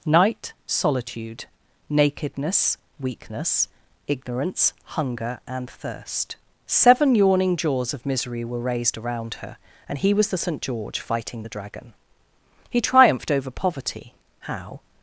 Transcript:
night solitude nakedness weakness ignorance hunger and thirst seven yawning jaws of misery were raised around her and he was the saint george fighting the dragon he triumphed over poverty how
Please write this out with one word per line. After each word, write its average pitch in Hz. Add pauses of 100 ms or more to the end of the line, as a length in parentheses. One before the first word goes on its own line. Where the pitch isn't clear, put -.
night 180 (120)
solitude 120 (420)
nakedness 147 (220)
weakness - (400)
ignorance 135 (100)
hunger 123
and 127
thirst - (280)
seven 254
yawning 190
jaws 131
of 127
misery 123
were 120
raised 120
around 117
her 110 (320)
and 143
he 196
was 208
the 185
saint 165
george 117
fighting 117
the 107
dragon 104 (760)
he 240
triumphed 226
over 139
poverty - (260)
how 101 (220)